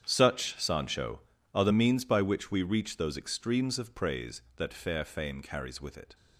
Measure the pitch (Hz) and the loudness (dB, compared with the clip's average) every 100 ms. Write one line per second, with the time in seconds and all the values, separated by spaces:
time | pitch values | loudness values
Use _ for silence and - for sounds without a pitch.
0 | - - 127 - - - - 80 65 - | -2 6 6 4 -6 -4 0 0 0 -4
1 | 58 - _ _ _ 98 101 104 120 127 | -4 -8 _ _ _ 2 4 6 6 4
2 | 123 107 98 101 - 98 90 110 104 - | 2 2 4 0 0 -2 0 0 -2 -4
3 | 80 76 - - 117 123 131 120 113 - | -4 -4 -8 -8 -2 0 0 -4 -8 -4
4 | 87 64 60 - _ - 82 - 87 80 | -2 -2 -8 -14 _ -6 -6 -4 -4 -4
5 | 76 - 76 67 - 73 65 64 69 - | -4 -6 -6 -8 -8 -8 -8 -10 -12 -14
6 | - - _ | -20 -20 _